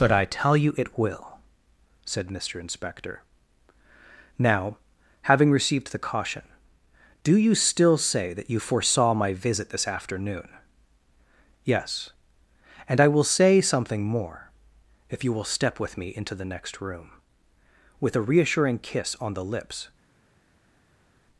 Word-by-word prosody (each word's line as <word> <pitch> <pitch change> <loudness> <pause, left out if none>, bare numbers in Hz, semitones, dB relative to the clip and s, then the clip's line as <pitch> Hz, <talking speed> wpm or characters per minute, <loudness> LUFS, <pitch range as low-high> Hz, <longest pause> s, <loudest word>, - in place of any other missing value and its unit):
'But 120 -3 +5
I 100 -3 +5
tell 140 +10 +2
you 150 0 +2
it 125 - -4
will,' 110 -7 -4 0.7
said 95 -1 -5
Mister 90 -1 -7
Inspector. 85 -1 -10 1.2
'Now, 105 -3 +1 0.5
having 145 +2 +7
received 140 -1 +1
the - - -7
caution, - - -5 0.8
do 165 +6 +5
you 215 0 +5
still 170 -4 +5
say 90 -9 0
that 105 - -12
you 115 - -1
foresaw 120 +1 +3
my 100 -3 -1
visit 105 +2 -3
this - - -2
afternoon?' 95 -1 -7 1.1
'Yes. - - -2 0.8
And 125 - +1
I 145 - +9
will 145 0 +4
say 190 +4 +6
something 125 - 0
more, 105 -8 -5 0.6
if - - -8
you 125 - 0
will 110 -3 -5
step - - -1
with - - -7
me 90 +1 -9
into 105 0 -8
the 95 -2 -10
next 90 -1 -10
room. 90 -4 -11 0.9
With - - -1
a - - +2
reassuring 145 -4 +2
kiss - - -5
on 105 -2 -6
the 95 -1 -8
lips - - -8
110 Hz, 135 wpm, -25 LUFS, 95-145 Hz, 1.2 s, I